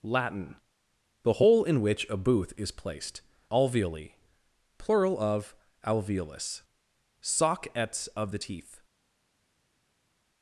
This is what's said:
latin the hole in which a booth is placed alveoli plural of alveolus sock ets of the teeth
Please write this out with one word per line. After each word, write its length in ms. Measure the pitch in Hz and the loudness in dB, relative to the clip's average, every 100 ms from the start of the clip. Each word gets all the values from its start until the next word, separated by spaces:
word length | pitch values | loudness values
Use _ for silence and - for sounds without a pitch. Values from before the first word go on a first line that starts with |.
latin 520 | 107 127 123 101 78 76 _ _ _ _ _ _ | 0 -2 0 -6 -10 -14 _ _ _ _ _ _
the 120 | 117 | 0
hole 340 | - 208 226 | 6 6 6
in 160 | 170 143 | 4 2
which 280 | 104 104 - | 2 0 -2
a 80 | 101 | 0
booth 360 | 95 120 87 - | 2 2 0 -6
is 140 | 101 | -8
placed 500 | - 95 73 - - _ _ _ | -8 -10 -8 -12 -14 _ _ _
alveoli 640 | 117 135 120 92 78 78 _ _ _ _ _ _ _ | 2 2 2 -2 -4 -14 _ _ _ _ _ _ _
plural 420 | - 214 190 180 | 0 2 2 0
of 380 | 107 104 104 - _ _ | 0 0 -4 -20 _ _
alveolus 800 | 110 110 101 95 80 73 - - _ _ _ _ _ _ | -2 -2 0 -4 -4 -10 -10 -10 _ _ _ _ _ _
sock 460 | - - 160 170 - | -4 0 2 0 -6
ets 320 | 120 110 - - | -4 -4 -6 -8
of 240 | - 107 | -6 -6
the 80 | 104 | -6
teeth 480 | - 87 - - _ _ _ _ _ _ _ _ _ _ _ _ _ _ _ _ | -8 -12 -12 -20 _ _ _ _ _ _ _ _ _ _ _ _ _ _ _ _